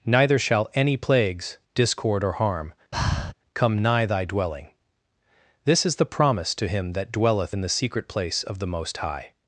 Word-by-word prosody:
"Neither 135 +4 +5
shall 105 -1 +2
any 135 0 +3
plagues 115 -9 +1 0.2
(discord 110 -4 +1
or 95 -2 0
harm) 90 -6 -2 0.8
come 110 -4 +2
nigh 115 0 +4
thy 105 -4 -1
dwelling. 90 -2 -4 0.9
This 165 +5 +5
is 165 -6 +1
the - - +3
promise - - +2
to - - -2
him 95 -4 -3
that 95 +4 -5
dwelleth 105 -4 +1
in 100 - -3
the 90 - -4
secret - - -1
place - - -2
of 105 -4 -9
the 100 - -4
Most 85 -2 -5
High. - - -7
105 Hz, 170 wpm, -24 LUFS, 95-120 Hz, 0.9 s, Neither